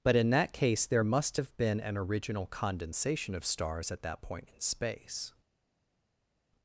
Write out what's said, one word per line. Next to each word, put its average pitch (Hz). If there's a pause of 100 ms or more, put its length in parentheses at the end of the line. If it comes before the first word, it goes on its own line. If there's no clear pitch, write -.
But 123
in 117
that 151
case 117
there 117
must 113
have 135
been 107
an 104
original 101
condensation 95
of 87
stars 82
at 90
that 82
point -
in -
space. - (1300)